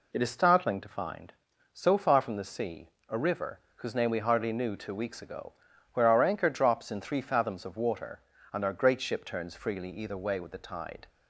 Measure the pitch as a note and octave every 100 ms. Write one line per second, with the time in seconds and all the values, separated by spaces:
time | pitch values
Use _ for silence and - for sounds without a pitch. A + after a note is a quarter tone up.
0 | _ A#2+ A#2+ - F3+ F3+ C#3 G2 - -
1 | E2+ G1+ F2 _ _ _ _ - F3 G3
2 | F3 C3+ B2+ G#2 F#2+ - G2+ D#2+ - _
3 | _ A2+ D#3 - - - _ _ A#2 A#2
4 | A#2 A2+ A2+ A#2 A2+ A2+ A#2+ G2+ - G2+
5 | A#2 - - - - _ _ _ _ -
6 | A#2 A2+ D#3 G#3 E3+ B2+ C3 A2+ - G#2
7 | - C#3 - B2+ A2+ F#2 F#2+ G2 A#2 A2
8 | - - _ _ - G#2 G2 F#2+ C3 C3
9 | - A2 - F#2+ F2 - A2+ G2 F2+ F2
10 | G#2+ G2 G2+ G2 E2+ - - F2+ D#2 -
11 | - _